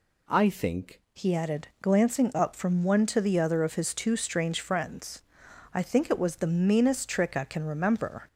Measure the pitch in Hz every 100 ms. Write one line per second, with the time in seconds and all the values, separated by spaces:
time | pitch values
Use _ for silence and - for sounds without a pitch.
0 | _ _ _ 160 208 - 92 87 - -
1 | _ - 196 170 160 151 - _ 190 196
2 | 233 254 240 202 170 - 185 175 180 202
3 | 214 226 202 180 160 165 160 - - -
4 | 220 226 - 175 165 165 - 180 139 -
5 | - - _ _ - - - 185 180 254
6 | 320 220 180 - 165 170 185 220 247 269
7 | - - 175 135 135 165 156 151 185 226
8 | - - -